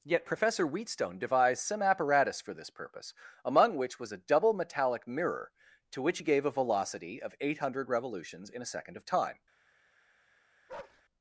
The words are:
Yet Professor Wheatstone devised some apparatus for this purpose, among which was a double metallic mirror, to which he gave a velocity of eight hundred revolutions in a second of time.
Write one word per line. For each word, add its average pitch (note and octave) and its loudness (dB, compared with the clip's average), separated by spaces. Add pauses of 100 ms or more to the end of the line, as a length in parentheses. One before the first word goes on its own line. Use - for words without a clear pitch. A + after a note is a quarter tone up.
Yet D#3+ 0
Professor G#3+ 0
Wheatstone C3 -4
devised B2+ 4
some G#3 -2
apparatus C#3+ 4
for - -10
this - -16
purpose, - -14 (320)
among E3 6
which B2+ -4
was A2+ -8
a G#2 -8
double D#3+ 4
metallic C3+ -2
mirror, A#2+ -4 (400)
to C3+ -8
which E3 0
he E3 -10
gave C#3+ 4
a C#3+ 2
velocity G2+ -2
of A2+ -10
eight D3+ -2
hundred C3+ -4
revolutions G#2 -4
in B2 -12
a B2 -10
second F2 -10
of G2+ -16
time. D3+ -2 (1800)